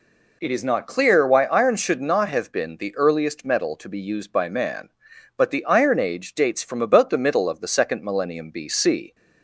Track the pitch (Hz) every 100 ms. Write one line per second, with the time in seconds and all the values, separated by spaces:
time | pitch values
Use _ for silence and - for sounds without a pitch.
0 | _ _ _ _ 160 123 131 113 - -
1 | 269 180 135 131 135 175 254 220 - 139
2 | 139 190 202 139 107 95 80 82 101 -
3 | 147 151 151 - 131 120 85 78 - 101
4 | 95 107 95 98 87 110 98 53 - _
5 | _ - _ - 127 139 - 196 285 185
6 | 95 87 92 - 135 107 - 120 113 208
7 | 262 143 123 117 90 80 110 - 120 117
8 | 98 98 90 82 80 82 76 - 175 98
9 | - _ _ _